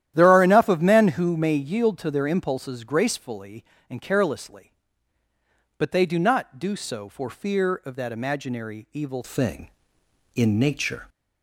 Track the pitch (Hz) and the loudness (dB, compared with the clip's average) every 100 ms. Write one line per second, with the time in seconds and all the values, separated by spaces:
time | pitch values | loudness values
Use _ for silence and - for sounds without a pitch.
0 | _ 147 180 185 180 208 220 165 180 220 | _ 6 8 8 8 6 4 2 4 6
1 | 208 135 175 165 160 147 139 214 233 180 | 4 2 -2 0 0 -2 -4 -2 -2 -2
2 | 160 143 139 175 - 131 - 123 113 147 | -4 -2 -2 -2 -2 -6 -8 -12 -4 -2
3 | 233 - - 104 98 110 _ _ _ 123 | -2 -4 -10 -14 -14 -18 _ _ _ -14
4 | - 196 180 117 - 101 _ _ _ _ | -2 0 0 -2 -10 -20 _ _ _ _
5 | _ _ _ _ _ _ _ _ 151 185 | _ _ _ _ _ _ _ _ -2 0
6 | 185 170 175 254 - 131 180 202 - 110 | 0 2 2 0 -4 -8 -8 -6 -8 -10
7 | 101 - 127 - 202 196 185 185 139 127 | -12 -10 -10 -8 -4 -2 -2 -4 -10 -10
8 | 123 113 131 147 135 120 113 107 - 151 | -8 -6 -6 -6 -6 -8 -8 -14 -12 -10
9 | 143 127 - - 120 - - _ _ _ | -8 -8 -6 -2 -2 -4 -18 _ _ _
10 | _ _ _ - 113 104 143 135 - 62 | _ _ _ 0 2 4 0 0 -8 -8
11 | - _ _ _ | -16 _ _ _